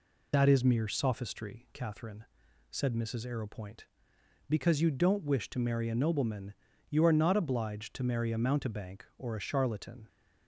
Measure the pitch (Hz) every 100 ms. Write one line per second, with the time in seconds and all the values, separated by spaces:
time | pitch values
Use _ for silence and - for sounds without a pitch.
0 | _ _ _ 143 139 135 123 117 110 -
1 | 135 120 113 - 104 110 - - 113 -
2 | 110 104 - _ _ _ _ - 139 117
3 | 113 117 123 120 107 - 104 104 - _
4 | _ _ _ _ _ 151 175 147 160 131
5 | 180 202 147 135 - 127 120 117 113 117
6 | 156 156 117 104 98 - _ _ _ 147
7 | 165 156 160 202 147 123 110 104 - -
8 | 123 120 117 113 123 143 123 107 92 98
9 | - _ 123 107 - 139 131 107 - 110
10 | 110 _ _ _